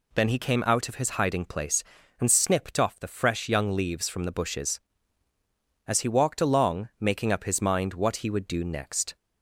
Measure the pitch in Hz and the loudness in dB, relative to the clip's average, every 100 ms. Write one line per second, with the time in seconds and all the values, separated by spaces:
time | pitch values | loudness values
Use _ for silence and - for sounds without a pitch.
0 | _ - 110 127 - 123 120 117 - - | _ 0 2 0 0 0 2 2 0 -6
1 | 127 - 95 90 87 - 73 - - - | -4 0 0 0 -4 -6 -2 -4 -4 -20
2 | _ _ 120 - - - - - 110 - | _ _ 2 2 4 0 0 0 0 -2
3 | - - 120 117 - 110 104 98 92 82 | -14 0 0 0 0 2 2 0 -2 -2
4 | - 92 90 87 85 - 71 - _ _ | -6 -4 -4 -2 -4 -4 -6 -6 _ _
5 | _ _ _ _ _ _ _ _ - 107 | _ _ _ _ _ _ _ _ -4 -2
6 | 120 117 156 - 151 135 113 85 110 _ | 2 2 2 2 2 4 4 0 -6 _
7 | 107 98 113 98 - 92 98 92 95 90 | 0 0 0 0 0 0 2 2 0 0
8 | 107 - 110 104 98 85 87 76 69 - | -2 0 -4 -4 -2 -4 -2 -6 -6 -6
9 | - - _ _ | -6 -8 _ _